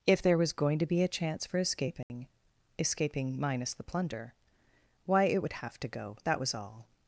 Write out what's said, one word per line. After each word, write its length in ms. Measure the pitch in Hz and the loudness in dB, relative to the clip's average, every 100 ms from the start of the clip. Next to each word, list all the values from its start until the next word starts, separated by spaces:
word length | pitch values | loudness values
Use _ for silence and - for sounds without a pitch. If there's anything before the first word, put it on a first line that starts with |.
| - | 6
If 160 | 190 | 6
there 140 | 185 170 | 6 4
was 140 | 165 | 4
going 280 | - 147 151 | 2 2 2
to 80 | 160 | 2
be 160 | 175 | 2
a 40 | 180 | 2
chance 380 | - 165 156 | 0 -4 -4
for 140 | - 180 | -4 -2
escaping 680 | 180 - 170 170 127 123 127 _ _ _ _ - | -2 -2 -4 -4 -12 -12 -14 _ _ _ _ -4
escaping 580 | 156 - 151 143 131 131 | -4 0 -2 0 -2 -2
minus 380 | 143 127 123 | 0 0 -4
the 80 | - | -8
plunder, 520 | - 175 175 113 117 _ _ _ _ _ _ _ - | -6 -4 -2 -6 -10 _ _ _ _ _ _ _ 2
why, 180 | 190 | 4
it 180 | 196 190 | 6 2
would 140 | - | 0
have 260 | - 123 - | -6 -10 -6
to 80 | 117 | -6
go, 280 | 113 107 107 | -6 -8 -6
that 160 | 165 156 | -2 -2
was 140 | 131 | -2
all. 360 | 117 101 110 - _ | -6 -10 -14 -20 _